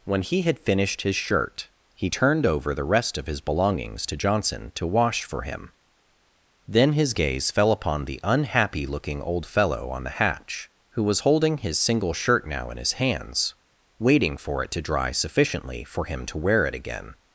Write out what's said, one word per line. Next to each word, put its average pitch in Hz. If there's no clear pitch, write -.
When 98
he 185
had 165
finished 98
his 98
shirt, -
he 92
turned 139
over 73
the 69
rest 104
of 71
his 73
belongings 76
to -
Johnson 101
to 87
wash 113
for -
him. -
Then 123
his 147
gaze 67
fell 104
upon 76
the 67
unhappy 110
looking 71
old 87
fellow 65
on 64
the 65
hatch, -
who 110
was 104
holding 156
his -
single 104
shirt -
now 65
in 60
his -
hands, -
waiting 113
for 69
it -
to 82
dry 67
sufficiently 65
for -
him 65
to 82
wear 92
it 64
again. 58